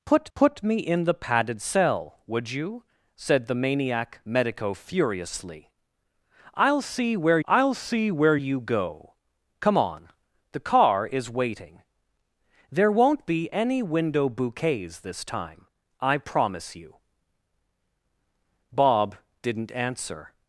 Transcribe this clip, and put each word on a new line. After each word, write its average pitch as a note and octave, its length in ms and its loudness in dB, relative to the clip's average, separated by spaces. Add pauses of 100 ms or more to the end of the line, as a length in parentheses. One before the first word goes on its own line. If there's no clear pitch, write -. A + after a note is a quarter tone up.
"Put - 300 2
put C#4+ 300 2
me A3 140 0
in E3+ 260 0
the E3+ 100 2
padded A#2 460 0
cell, A2+ 640 0
would A#2 260 -4
you?" F3+ 320 -8 (340)
said B2+ 300 0
the B2+ 60 -2
maniac B2+ 680 -2
medico A2+ 520 -2
furiously. F#2 960 -4 (840)
"I'll C#4 280 2
see A#3 360 -2
where E3 260 4
I'll C4 300 2
see A3 380 -2
where D3+ 240 4
you C3+ 260 -2
go. F#2 540 -4 (440)
Come G#3 160 2
on. F#2 340 0 (420)
The D3 80 -8
car A#2 480 4
is B2 220 -4
waiting. A#2 520 -6 (880)
There G3 220 4
won't B3+ 340 4
be E3 260 -2
any B3 300 -2
window D#3 480 0
bouquets A#2+ 720 -4
this - 260 -12
time, E2 420 -8 (320)
I C3+ 200 0
promise G#2 560 -4
you." E2+ 220 -18 (1700)
Bob A#2 440 4 (260)
didn't A2+ 300 -4
answer. A#2+ 640 -8 (140)